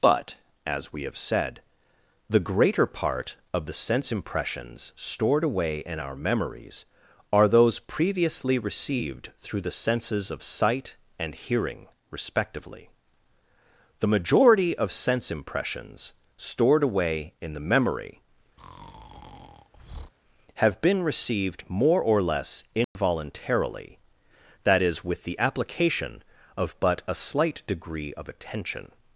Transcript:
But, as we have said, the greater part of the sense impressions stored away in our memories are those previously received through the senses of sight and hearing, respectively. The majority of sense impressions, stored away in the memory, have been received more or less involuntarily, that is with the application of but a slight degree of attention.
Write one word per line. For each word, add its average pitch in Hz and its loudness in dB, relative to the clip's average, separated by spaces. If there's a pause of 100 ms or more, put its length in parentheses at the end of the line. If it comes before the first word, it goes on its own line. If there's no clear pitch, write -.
But, - 4 (280)
as 71 -4
we 73 -8
have 67 -8
said, 78 -2 (640)
the 107 4
greater 110 2
part 65 -6 (160)
of 82 -2
the 78 -8
sense - -2
impressions 64 -6
stored 139 -2
away 87 -2
in 82 -8
our 69 -8
memories 92 -4 (460)
are 104 6
those 117 6
previously 165 0
received 98 -4
through - -4
the 87 -4
senses 110 0
of 76 -4
sight - 0 (220)
and 82 -6
hearing, 71 -4 (240)
respectively. - -6 (1080)
The 107 2
majority 175 6
of 101 0
sense - 0
impressions, 62 -8 (260)
stored 143 4
away 87 0
in 80 -8
the 73 -8
memory, 76 0 (2250)
have 110 2
been 190 4
received 104 -2
more 143 4
or 110 4
less 76 -2 (100)
involuntarily, 80 -2 (640)
that 95 6
is 87 2
with - -4
the - -6
application - -2 (320)
of 92 -4
but 90 2
a 95 -2
slight - 0
degree 80 -6
of 73 -12
attention. - -10 (220)